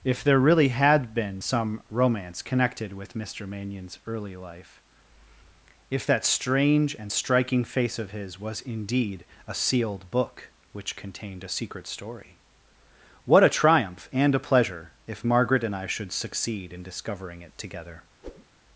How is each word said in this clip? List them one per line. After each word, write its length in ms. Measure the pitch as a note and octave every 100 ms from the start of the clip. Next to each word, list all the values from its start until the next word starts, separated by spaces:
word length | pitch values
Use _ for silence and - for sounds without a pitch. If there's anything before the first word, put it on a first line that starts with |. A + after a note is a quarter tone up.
If 200 | C3 A#2+
there 160 | - C3+
really 300 | C3+ E3 C#3
had 440 | B2 C#3+ D3+ A#2+
been 300 | A2+ G2+ F#2+
some 400 | - A#2+ A2 G#2+ -
romance 500 | A2 B2+ A2 F2+ -
connected 520 | - B2+ B2 - G#2
with 240 | G2 G2 A2
Mister 300 | G#2 - G2
Mannion's 520 | G2+ G2+ G2 F#2 - -
early 300 | A2+ G2+ F#2
life 440 | F2+ E2+ F#2+ - _ _ _ - - - - _ _ _ _
if 160 | C3+ -
that 180 | A#2
strange 680 | - - B2+ C3+ C#3+ D3 D3
and 160 | - G#2
striking 540 | - - B2+ B2+ B2+
face 340 | A#2+ C3 A#2+ -
of 140 | G2+
his 280 | G#2 G2 F2
was 220 | G#2+ G#2+
indeed 640 | - A2 G2+ B2+ G#2+ F#2+ - - -
a 80 |
sealed 560 | - - B2+ A2 G2 F#2
book 400 | B2 B2 - - _ _
which 240 | G2+ G2 -
contained 460 | G2 - G#2 F#2
a 60 | F#2+
secret 380 | - A2 G2 -
story, 500 | - G#2 A#2 - - _ _ _ _ _ _ - -
what 180 | - E3
a 140 | F3+ -
triumph 500 | D#3 D#3+ G2 F2+ -
and 220 | C3 C#3+
a 40 | C3
pleasure, 520 | - B2+ A#2 F2 E2 _ -
if 180 | G#2+
Margaret 380 | A#2+ A#2+ B2 C3
and 120 | A2
I 120 | G2 F#2+
should 240 | - G2
succeed 640 | - G#2+ - - G#2+ F2+
in 100 | F2
discovering 580 | F2+ - - F#2+ F#2 E2+
it 160 | F2 -
together! 460 | G2 F2+ E2 D#2 _ _ - - _ _ _